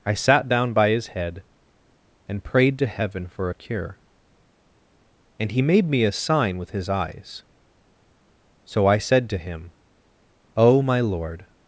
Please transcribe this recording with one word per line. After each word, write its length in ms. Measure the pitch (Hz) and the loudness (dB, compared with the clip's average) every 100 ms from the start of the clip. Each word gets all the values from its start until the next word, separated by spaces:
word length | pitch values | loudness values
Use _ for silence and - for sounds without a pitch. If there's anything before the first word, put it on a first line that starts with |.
I 100 | - | -4
sat 340 | 104 - 139 127 | -2 4 2 2
down 240 | 120 123 | 0 2
by 180 | 110 107 | 2 2
his 180 | 113 - | 2 -4
head 380 | 92 87 87 - _ _ _ _ _ _ _ - | -8 -8 -8 -20 _ _ _ _ _ _ _ -10
and 160 | 101 | -10
prayed 340 | - 127 135 135 | -2 2 2 2
to 80 | 127 | -4
Heaven 420 | - 104 95 90 | -2 -6 -4 -10
for 220 | - 90 | -6 -6
a 60 | |
cure; 460 | - - 110 82 - _ _ _ _ _ _ _ _ _ _ _ _ _ - | -6 -8 -6 -6 -12 _ _ _ _ _ _ _ _ _ _ _ _ _ -8
and 120 | 110 | -2
he 80 | 117 | 0
made 280 | 139 196 175 | 2 2 2
me 140 | 139 | 2
a 80 | 110 | 0
sign 460 | - - 156 110 90 | 0 -2 0 0 -4
with 140 | 90 | -6
his 180 | 101 92 | -6 -4
eyes, 560 | 98 85 95 - - _ _ _ _ _ _ _ _ _ _ _ _ | -4 -4 -8 -18 -20 _ _ _ _ _ _ _ _ _ _ _ _
so 240 | - 110 98 | -6 2 4
I 120 | 107 | 4
said 320 | - 131 120 | 4 2 2
to 80 | 95 | -6
him, 340 | 82 82 85 _ _ _ _ _ _ _ _ | -6 -12 -14 _ _ _ _ _ _ _ _
"O 280 | - 117 135 | 4 6 6
my 180 | 131 123 | 2 0
lord! 460 | 117 87 80 85 95 _ | 0 -4 -6 -10 -18 _